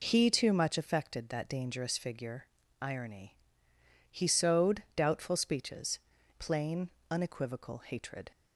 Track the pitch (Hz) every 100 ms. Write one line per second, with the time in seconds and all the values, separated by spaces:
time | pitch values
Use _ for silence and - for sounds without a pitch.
0 | - 233 233 - 226 190 160 - - 160
1 | - 123 117 120 - 135 127 123 123 -
2 | 127 113 117 123 - _ _ _ 135 131
3 | 120 101 98 _ _ _ _ _ _ _
4 | _ - 175 - 170 170 185 208 - -
5 | 151 156 - 180 - 139 - - - -
6 | _ _ _ _ - 156 151 170 180 _
7 | _ 165 175 - 131 127 - 120 - 120
8 | - 98 92 _ _